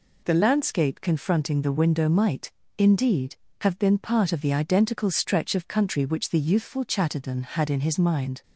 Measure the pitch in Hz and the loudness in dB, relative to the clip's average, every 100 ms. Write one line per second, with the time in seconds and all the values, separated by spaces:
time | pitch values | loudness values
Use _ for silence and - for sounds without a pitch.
0 | _ _ - 165 214 285 - - 147 - | _ _ 0 2 4 2 0 0 0 0
1 | - 160 - 165 147 147 139 139 165 160 | -2 -2 0 -2 0 0 0 2 2 2
2 | 156 170 220 131 - _ - - 202 196 | 2 2 0 -2 -10 _ -20 2 4 4
3 | 254 165 131 - - _ 196 180 196 202 | 2 0 -2 -10 -20 _ -2 0 2 0
4 | - 233 185 156 147 143 156 185 220 226 | 0 0 0 0 0 0 2 2 2 0
5 | 202 - - 175 - 185 - 214 196 147 | -2 -2 -2 -2 -2 -6 -2 -2 0 -2
6 | 139 160 - 165 147 208 - 262 247 - | -2 -2 -2 0 2 0 -2 -8 -4 -2
7 | 165 143 131 127 127 - 151 139 151 156 | -2 -2 -4 -6 -4 -2 -2 0 -2 0
8 | 175 151 131 131 _ | 0 0 -4 -8 _